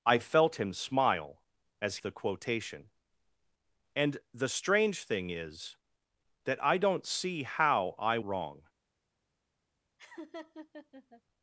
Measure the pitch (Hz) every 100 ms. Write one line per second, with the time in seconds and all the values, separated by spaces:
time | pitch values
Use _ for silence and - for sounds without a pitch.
0 | 117 120 - 160 160 - 101 90 - 135
1 | 127 90 73 71 _ _ _ _ 104 -
2 | 101 - 110 95 - 113 - 73 - _
3 | _ _ _ _ _ _ _ _ _ 135
4 | 147 143 _ 117 127 - - 202 214 185
5 | - 104 90 85 82 80 - - _ _
6 | _ _ _ _ - 135 139 180 196 165
7 | - - 185 170 123 - 151 123 92 -
8 | 107 117 101 95 78 71 80 _ _ _
9 | _ _ _ _ _ _ _ _ _ _
10 | - - 311 330 320 320 311 302 294 269
11 | _ 233 _ _